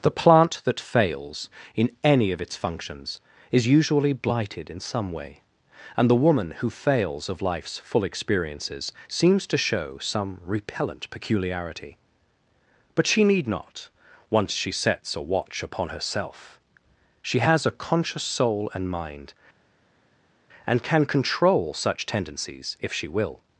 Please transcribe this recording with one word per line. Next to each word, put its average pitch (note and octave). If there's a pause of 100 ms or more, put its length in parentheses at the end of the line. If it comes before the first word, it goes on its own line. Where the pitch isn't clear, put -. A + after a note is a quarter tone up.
The D3
plant E3
that -
fails D2+ (280)
in A2+ (120)
any C3
of E2+
its -
functions D2+ (300)
is A#2+
usually D3
blighted A2+
in E2
some G2+
way, D2 (540)
and A#2+
the B2
woman B2
who A#2
fails F#2
of F#2
life's F2
full -
experiences D#2+ (160)
seems F#3
to D#3+
show D2
some G2
repellent G2
peculiarity. F2 (960)
But D#3+
she -
need G3
not, - (420)
once G#2+
she -
sets -
a D#2+
watch E2+
upon E2+
herself; - (640)
she -
has D3+
a -
conscious -
soul G#2+
and F#2
mind, D2+ (1300)
and A#2
can D#3
control C3+
such -
tendencies D2
if -
she -
will. E2+ (180)